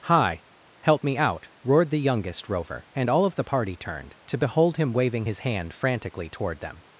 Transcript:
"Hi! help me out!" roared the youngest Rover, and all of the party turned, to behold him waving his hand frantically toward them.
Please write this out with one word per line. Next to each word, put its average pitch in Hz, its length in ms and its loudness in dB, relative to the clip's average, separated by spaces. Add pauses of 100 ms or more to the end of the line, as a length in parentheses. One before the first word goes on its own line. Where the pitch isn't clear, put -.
"Hi! 117 360 4 (380)
help 156 240 4
me 139 120 0
out!" 120 340 -2 (120)
roared 147 280 4
the 151 100 0
youngest 113 480 -2
Rover, 87 440 -6
and 127 160 -2
all 160 180 4
of 180 100 -2
the 123 80 -2
party 110 340 -2
turned, 73 400 -12 (120)
to 139 100 -4
behold 156 400 2
him 139 160 0
waving 117 320 0
his 107 160 -2
hand 95 340 -4
frantically 104 560 -4
toward 85 320 -6
them. 80 220 -12 (160)